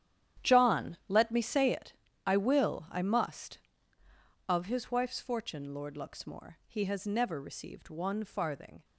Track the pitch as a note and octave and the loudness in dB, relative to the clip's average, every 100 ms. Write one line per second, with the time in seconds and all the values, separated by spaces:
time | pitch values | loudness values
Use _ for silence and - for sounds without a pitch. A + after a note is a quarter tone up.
0 | _ _ _ - - B3 B3 D3+ - E3+ | _ _ _ -8 6 6 8 2 -2 -10
1 | - G3+ A3+ A#3 A3+ C#4+ C4+ E3+ - - | 2 4 4 0 0 2 2 0 -6 -20
2 | _ _ - G3 G#3 C#4+ F#3 C3 D#3 F3+ | _ _ 2 2 4 4 4 0 -6 -2
3 | F#3+ A#3 - - - - _ _ _ _ | 2 2 0 -6 -16 -18 _ _ _ _
4 | - - _ _ - F3 F3+ B3 - B3 | -20 -20 _ _ 0 0 2 -4 0 0
5 | B3 - - A#3 - D3 C#3+ C#3+ D3 D3 | 0 -4 -4 -4 -4 -6 -6 -6 -6 -6
6 | C#3 - - D3+ - E3 _ G#3+ F#3+ G3 | -10 -10 -10 -10 -12 -18 _ -2 0 -2
7 | G#3+ G#3 A#3+ D3 D3+ - - - - D#3+ | 0 0 0 -2 -8 -10 -12 -14 -12 -4
8 | F#3 G#3 G#3+ - E3 C#3+ - - _ | -2 -2 -4 -4 -2 -4 -10 -20 _